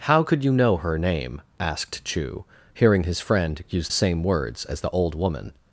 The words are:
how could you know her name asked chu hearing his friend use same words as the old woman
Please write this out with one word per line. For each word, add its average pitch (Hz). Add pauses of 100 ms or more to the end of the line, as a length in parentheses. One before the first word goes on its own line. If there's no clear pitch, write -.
how 156
could 156
you 135
know 123
her 80
name 76 (160)
asked -
chu - (280)
hearing 104
his 87
friend 85
use 87
same 87
words 76
as -
the -
old 85
woman 76 (180)